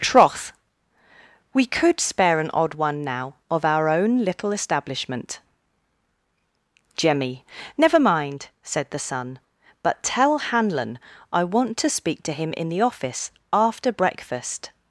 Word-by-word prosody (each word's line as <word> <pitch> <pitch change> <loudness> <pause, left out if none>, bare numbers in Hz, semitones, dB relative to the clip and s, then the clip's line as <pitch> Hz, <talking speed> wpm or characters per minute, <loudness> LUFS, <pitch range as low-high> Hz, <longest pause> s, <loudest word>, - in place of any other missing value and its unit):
Troth, - - +6 1.0
we 265 -2 +4
could 335 +6 +3
spare 175 - +3
an 155 0 -2
odd 160 0 0
one 150 -1 -2
now 130 0 -6 0.2
of 165 -1 0
our 155 0 +3
own 215 +10 +2
little 185 +3 -2
establishment." 135 - -4 1.6
"Jemmy, 135 -4 0 0.3
never 325 +2 +6
mind," 150 - +1 0.2
said 150 -3 -4
the 145 -1 -6
son, 130 -1 -6 0.5
"but - - 0
tell 280 +5 +3
Hanlon 205 - -1 0.3
I 175 - +2
want 225 +5 0
to 310 -2 +1
speak 165 -3 -4
to 160 - -4
him 160 +2 -5
in 165 -1 -5
the 175 +5 -2
office 135 - -2 0.2
after 225 +4 +2
breakfast." 180 - -3
165 Hz, 135 wpm, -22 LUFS, 140-225 Hz, 1.6 s, Troth